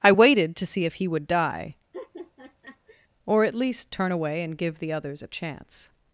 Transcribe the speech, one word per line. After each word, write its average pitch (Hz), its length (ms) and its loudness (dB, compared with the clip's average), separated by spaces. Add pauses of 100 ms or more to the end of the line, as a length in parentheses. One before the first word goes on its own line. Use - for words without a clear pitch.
I 202 80 10
waited 196 460 6
to 185 100 -4
see 175 200 -2
if 160 100 -4
he 190 140 -4
would 156 180 -4
die, 156 480 -2 (1500)
or 214 200 2
at 208 100 0
least 247 380 -4
turn 185 180 -2
away 160 320 -2
and 160 160 -8
give 165 220 -4
the 160 120 -6
others 147 300 -8
a - 60 -16
chance. - 600 -12 (260)